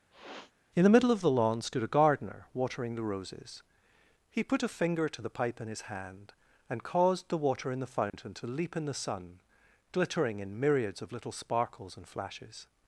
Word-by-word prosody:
In 175 - +6
the 200 - +10
middle 240 +2 +9
of 215 -5 +2
the 165 - +5
lawn 115 -3 +3
stood 130 +1 -2
a 115 - -4
gardener 145 -9 +4
watering 125 -2 -3
the 115 - -5
roses. 95 -4 -7 0.7
He 225 - 0
put 270 +1 0
a - - +2
finger 170 -5 0
to 120 - -10
the 115 - -6
pipe 120 -2 -3
in 115 - -8
his 110 - -7
hand, 95 +2 -11 0.3
and 115 -3 -5
caused 180 +1 +2
the 175 - 0
water 135 -3 0
in 130 - -3
the 130 - -4
fountain 105 -4 -4
to 120 - -10
leap 165 +8 -4
in 160 -2 -3
the 140 - -3
sun, 90 -5 -6 0.5
glittering 160 - 0
in 100 +3 -9
myriads 135 -10 +2
of - - -11
little - - -8
sparkles 115 -6 -3
and - - -17
flashes. - - -10
125 Hz, 195 wpm, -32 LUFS, 110-165 Hz, 0.7 s, the